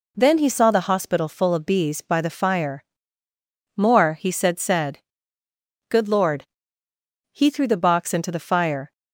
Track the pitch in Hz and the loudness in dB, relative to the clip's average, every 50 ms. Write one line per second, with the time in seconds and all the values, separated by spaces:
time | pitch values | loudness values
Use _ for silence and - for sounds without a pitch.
0 | _ _ _ 202 233 285 320 320 302 269 - - 226 226 214 220 - - 190 190 | _ _ _ 2 2 2 4 2 0 -2 2 2 2 4 2 0 0 0 -4 -4
1 | - _ 180 165 160 151 - - 185 180 175 160 151 - 190 190 165 147 151 - | -2 _ -2 -2 -2 -4 -4 -2 -2 0 0 -2 -2 -2 -2 0 0 -2 -4 -6
2 | _ _ 170 165 160 165 - - 202 190 190 180 156 143 135 139 _ _ _ _ | _ _ -4 -2 -2 -4 -4 -4 -2 -2 -2 -2 -4 -6 -8 -10 _ _ _ _
3 | _ _ _ _ _ _ _ _ _ _ _ _ _ _ _ - 196 220 247 220 | _ _ _ _ _ _ _ _ _ _ _ _ _ _ _ 0 2 4 4 4
4 | 170 156 160 - - 185 180 - - 180 175 - - - 190 170 151 139 147 _ | 4 2 0 -4 -6 -6 -4 0 -2 -2 -2 -2 -2 -2 -2 -2 -2 -4 -8 _
5 | _ _ _ _ _ _ _ _ _ _ _ _ _ _ _ _ _ _ - 226 | _ _ _ _ _ _ _ _ _ _ _ _ _ _ _ _ _ _ 0 0
6 | 220 208 214 208 190 165 147 139 - _ _ _ _ _ _ _ _ _ _ _ | 2 2 0 2 2 0 0 -4 -8 _ _ _ _ _ _ _ _ _ _ _
7 | _ _ _ _ _ _ _ - 285 294 - - 277 220 226 175 180 180 170 175 | _ _ _ _ _ _ _ 0 0 0 2 0 0 0 0 2 2 2 2 2
8 | - - - 170 165 - 165 165 - - 185 175 175 160 147 139 139 - _ _ | -2 -4 -4 -4 -4 -4 -8 -8 -4 -2 0 0 0 -2 -2 -6 -8 -12 _ _
9 | _ _ | _ _